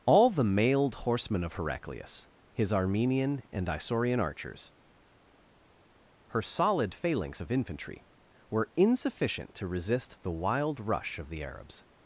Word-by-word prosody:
All 230 +6 +9
the 145 - +2
mailed 120 +6 +4
horsemen 120 -6 -1
of 85 -1 -6
Heraclius, - - -6 0.3
his - - 0
Armenian 125 +8 +2
and 95 -4 -4
Isaurian 120 +9 +1
archers, - - -6 1.6
her - - -1
solid - - +2
phalanx 130 - -2
of - - -8
infantry, 120 - -4 0.4
were 110 +1 0
insufficient 210 - +2
to 95 - -6
resist 100 +8 -2
the 90 - -3
wild 130 - 0
rush 110 +1 -2
of 70 - -10
the 80 -3 -7
Arabs. 70 - -12
115 Hz, 130 wpm, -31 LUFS, 95-135 Hz, 1.6 s, All